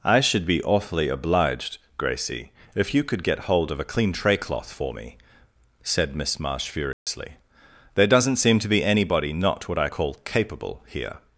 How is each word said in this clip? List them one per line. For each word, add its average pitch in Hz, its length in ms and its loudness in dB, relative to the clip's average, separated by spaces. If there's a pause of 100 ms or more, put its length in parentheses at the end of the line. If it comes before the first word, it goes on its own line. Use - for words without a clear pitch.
"I 113 160 4
should 104 280 0
be 85 160 2
awfully 82 460 2
obliged, 69 680 0 (220)
Gracie, 64 520 -4 (220)
if 98 220 -2
you 143 80 2
could 110 200 -4
get - 220 -2
hold 85 260 2
of 71 80 -4
a 73 60 -4
clean 107 280 0
tray 101 220 2
cloth - 360 -6
for 65 240 -6
me," 57 220 -14 (680)
said 73 320 -2
Miss 71 240 -6
Marsh 69 300 -6
furiously. - 640 -8 (600)
"There 101 140 6
doesn't 127 300 4
seem 113 240 6
to 110 60 -6
be 104 160 4
anybody 87 480 2
not 87 380 -2
what 85 80 -2
I 76 120 0
call 71 260 -2 (100)
capable - 640 -4
here." 55 300 -8 (220)